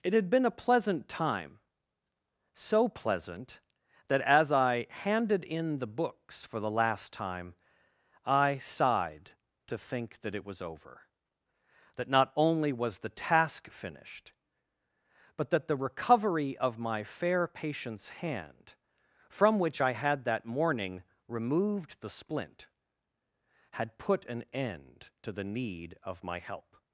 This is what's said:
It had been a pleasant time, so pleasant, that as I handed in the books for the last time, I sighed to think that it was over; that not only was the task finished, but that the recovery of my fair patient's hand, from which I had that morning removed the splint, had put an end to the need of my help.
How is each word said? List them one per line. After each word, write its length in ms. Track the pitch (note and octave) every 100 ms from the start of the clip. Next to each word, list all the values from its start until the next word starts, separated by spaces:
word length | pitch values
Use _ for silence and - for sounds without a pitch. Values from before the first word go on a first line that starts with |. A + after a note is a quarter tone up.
It 100 | F3+
had 180 | A3 F3+
been 160 | B3+ B3
a 40 |
pleasant 560 | - - B3 - D#3+ -
time, 520 | - D#3 G2+ D2 - _ _ _ _ _ _ _ _ _
so 320 | - - G#3+ A#3
pleasant, 720 | - A2 F#2 F2 F2 B2+ - _ _ _ _ _
that 140 | C3+
as 300 | B2+ D3 D3
I 360 | C#3+ B2+ A#2+ A#2+
handed 560 | - G3 A3 A3+ G3+
in 320 | - D#3+ E3 D3
the 100 | A#2
books 560 | A#2 D3+ - _ -
for 160 | - A2+
the 120 | G#2+
last 420 | A2 A2+ G#2 -
time, 400 | - F#2+ F2+ F2+ - _ _ _ _ _ _
I 320 | A#2+ C#3 C#3+ C3+
sighed 760 | - - C3+ A2 E2+ D2+ F#2 _ _ _ -
to 100 | A#2
think 440 | - B2+ A2+ -
that 120 | G#2+
it 100 | G2+
was 180 | G2 F#2+
over; 420 | F2 D#2 C2+ B1 _ _ _ _ _ _ _ _ _ -
that 120 | B2+
not 240 | C3+ C3
only 380 | - D#3+ D#3+ D3+
was 260 | A#2+ A#2+ G2+
the 140 | A2
task 560 | - - E3 D#3+ - -
finished, 640 | - F#2 C#2+ - - - _ _ _ _ _ _ _ _ _ _ -
but 140 | D3
that 160 | E3 -
the 80 |
recovery 840 | C#3+ C3 - - A#3+ G#3 E3 C#3 -
of 220 | B2+ A2+
my 240 | A#2 G#2+
fair 420 | G#2 - F3 F3+
patient's 640 | E3+ - D#3 C#3+ B2+ G#2+ -
hand, 640 | - E3+ A#2 D2+ B1+ - _ _ _ _ _ _
from 300 | - G#3 G#3+
which 240 | E3 -
I 100 | C3
had 320 | A2+ C#3+ C#3+
that 220 | A#2+ A2+ A#2
morning 580 | B2 E3 B2+ F#2+ F2+ - _ -
removed 720 | A#2 A#2 D#3 G#3 G3+ D3+ -
the 100 | G#2+
splint, 580 | - - D3+ D#2 - - _ _ _ _ _ _ _ _ _ _
had 260 | - A2+ -
put 260 | - G3 -
an 200 | A#2+ -
end 560 | C3 C3 D#2+ C2+ B1 - _
to 80 | -
the 120 | G2
need 540 | G2 A2 B2 E2+ E2 -
of 200 | F#2+ F2+
my 160 | F2+ F2
help. 380 | - F#2 _ _ _